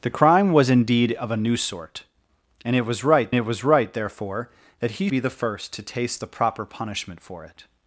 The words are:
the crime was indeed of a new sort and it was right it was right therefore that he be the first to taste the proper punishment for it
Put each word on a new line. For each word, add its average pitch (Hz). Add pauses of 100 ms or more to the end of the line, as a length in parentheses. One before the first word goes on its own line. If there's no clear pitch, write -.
the -
crime 180
was 143
indeed 120
of 113
a 113
new 117
sort - (640)
and 120
it 123
was 110
right 139
it 120
was 110
right 135
therefore 107 (300)
that 117
he 190
be 131
the 123
first -
to -
taste -
the 107
proper 110
punishment 101
for 85
it - (220)